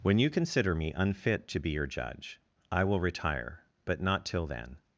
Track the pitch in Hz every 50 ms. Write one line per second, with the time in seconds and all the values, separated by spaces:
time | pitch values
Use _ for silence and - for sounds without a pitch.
0 | - 98 98 110 127 151 - 175 170 165 - 139 104 95 85 80 80 78 - -
1 | 95 101 190 - - 117 107 - - - - 90 73 82 73 76 71 69 - -
2 | 62 60 - - - - - _ _ _ _ _ _ _ 92 90 95 98 101 92
3 | 87 87 - - - 80 73 64 58 62 80 - _ _ _ _ _ - 87 73
4 | 90 95 98 98 - - - 90 82 73 69 58 60 62 67 - _ _ _